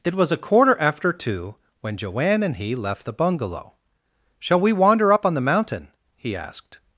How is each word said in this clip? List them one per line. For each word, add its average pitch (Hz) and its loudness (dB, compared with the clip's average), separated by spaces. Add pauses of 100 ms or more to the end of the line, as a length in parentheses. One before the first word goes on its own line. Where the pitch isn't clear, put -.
It 175 -2
was 185 2
a 160 0
quarter 240 4
after 156 0
two 98 -6 (260)
when 107 -6
Joanne 131 -2
and 180 -2
he 104 -6
left 101 -6
the 113 -8
bungalow. 139 -4 (640)
"Shall 175 2
we 208 2
wander 202 4
up 208 2
on 180 2
the 131 0
mountain?" 147 -2 (260)
he 104 -6
asked. - -16 (180)